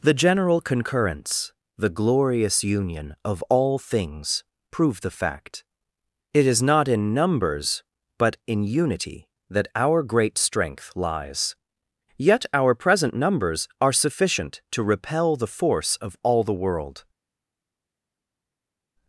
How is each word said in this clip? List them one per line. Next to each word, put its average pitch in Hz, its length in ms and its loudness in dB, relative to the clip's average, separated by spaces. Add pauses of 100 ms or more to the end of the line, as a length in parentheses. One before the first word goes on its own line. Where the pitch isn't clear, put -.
The 151 120 4
general 175 460 2
concurrence, 113 920 -2 (240)
the 101 120 0
glorious 117 720 2
union 87 600 -4
of 92 260 -4
all 131 280 4
things 78 640 -4 (280)
prove 143 300 0
the 92 100 -4
fact. - 520 -8 (720)
It 143 140 4
is 120 160 2
not 143 240 4
in 107 260 0
numbers, 110 720 -2 (340)
but - 200 2 (100)
in 104 160 0
unity, 101 640 -4 (200)
that 101 280 0
our 151 260 2
great 113 360 0
strength - 580 -2
lies; 78 580 -4 (640)
yet 196 380 2
our 131 200 4
present 180 400 0
numbers 120 540 -2 (140)
are 135 100 4
sufficient 139 680 -2 (100)
to 120 100 -4
repel 151 540 0
the 117 100 -4
force 110 520 -2
of 101 240 -12
all 120 220 2
the 104 100 0
world. 85 500 -4 (2000)